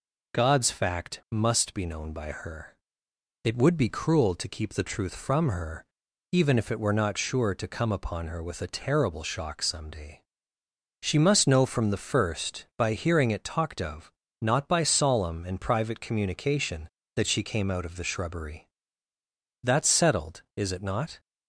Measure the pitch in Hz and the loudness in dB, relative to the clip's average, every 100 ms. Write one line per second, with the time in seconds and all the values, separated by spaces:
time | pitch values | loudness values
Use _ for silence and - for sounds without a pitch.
0 | _ _ _ - 123 143 117 - 92 87 | _ _ _ 2 4 4 2 -2 -2 -2
1 | - - _ 107 113 117 - - 87 78 | -8 -16 _ 0 2 2 -2 -4 -6 -6
2 | 78 78 76 - - 78 - _ _ _ | -8 -8 -10 -10 -10 -12 -16 _ _ _
3 | _ _ _ _ 117 120 143 165 113 - | _ _ _ _ -4 4 4 4 0 0
4 | - 160 107 87 104 - 107 - 92 - | 2 4 4 0 -8 -6 -4 -2 -4 -4
5 | 92 - - 135 139 90 82 80 _ _ | -4 -6 -2 0 2 -2 -6 -10 _ _
6 | _ _ _ 180 147 123 - 113 104 104 | _ _ _ 2 4 2 2 -2 2 2
7 | 107 98 - 131 110 90 98 - 117 98 | 2 0 -2 0 0 -2 -8 -2 -2 -2
8 | - 85 82 85 85 85 95 - - 151 | -4 -6 -6 -6 -8 -6 -8 -6 -2 2
9 | 110 76 - - 78 - - 80 78 80 | 0 -2 -8 -6 -8 -4 -6 -6 -12 -12
10 | 76 - _ _ _ _ _ _ _ _ | -16 -18 _ _ _ _ _ _ _ _
11 | - 151 165 208 - 131 131 - 107 98 | 2 6 6 6 6 6 4 2 0 0
12 | - 135 90 78 - - - - 113 110 | 0 2 2 -2 -8 -10 -18 -2 -2 0
13 | 160 170 123 104 - - 160 - 82 73 | 2 4 4 0 -2 -4 -4 -4 -8 -8
14 | - _ _ _ 110 127 - 170 151 - | -16 _ _ _ 2 2 2 2 2 2
15 | 143 123 85 82 90 95 - 117 110 113 | 4 2 0 -4 -6 -6 0 0 0 -6
16 | - 113 98 - 143 147 - 82 78 _ | -4 0 0 -2 -2 -2 -2 -6 -12 _
17 | _ - 107 - 98 113 98 90 87 87 | _ -2 0 0 -2 -2 0 -2 -4 -6
18 | 85 - 87 85 76 78 _ _ _ _ | -6 -4 -6 -6 -10 -12 _ _ _ _
19 | _ _ _ _ _ _ 117 143 - - | _ _ _ _ _ _ 2 2 4 4
20 | 170 104 82 - _ - 98 92 98 98 | 4 4 -4 -14 _ -4 -4 -2 -4 -4
21 | 156 - _ _ | -4 -10 _ _